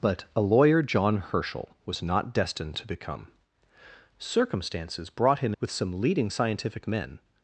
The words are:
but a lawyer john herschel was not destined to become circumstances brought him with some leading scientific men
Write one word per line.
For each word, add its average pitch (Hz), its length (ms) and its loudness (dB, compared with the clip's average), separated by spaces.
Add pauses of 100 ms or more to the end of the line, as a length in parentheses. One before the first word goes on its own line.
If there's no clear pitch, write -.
but 98 240 0 (100)
a 113 60 4
lawyer 139 400 6
john 113 360 2
herschel - 520 -4 (160)
was 90 160 -6
not 90 320 0
destined 80 440 -2
to - 100 -12
become 76 400 -10 (880)
circumstances 87 960 -2
brought 135 280 2
him 110 200 0
with - 100 -4
some 92 320 -4
leading 135 300 0
scientific 110 580 -4
men 76 320 -6 (240)